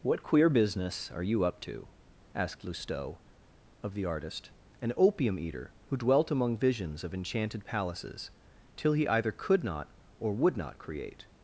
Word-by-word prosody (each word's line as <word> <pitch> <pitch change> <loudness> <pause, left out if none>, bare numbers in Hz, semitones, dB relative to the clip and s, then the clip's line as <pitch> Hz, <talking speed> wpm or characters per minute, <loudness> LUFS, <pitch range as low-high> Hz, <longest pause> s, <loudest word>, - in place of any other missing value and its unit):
"What - - +1
queer 155 +2 +7
business 105 - +1
are 90 - -5
you 105 +1 +2
up 90 - 0
to?" - - -10 0.4
asked - - -4
Lousteau - - -6 0.6
of 105 - -5
the 100 -1 -3
artist, 80 -4 -5 0.3
an 115 - -1
opium 145 - +4
eater 75 -7 -8
who 135 - -1
dwelt 135 +6 +4
among 120 -5 +2
visions 95 -11 0
of 90 - -7
enchanted 105 +3 -3
palaces 95 -5 -5 0.4
till 150 0 +2
he 150 0 +2
either 115 -1 +3
could 190 - +2
not 75 -4 -6 0.2
or 110 -2 -1
would 160 - +4
not - - -7
create. - - -10
110 Hz, 165 wpm, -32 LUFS, 90-130 Hz, 0.6 s, queer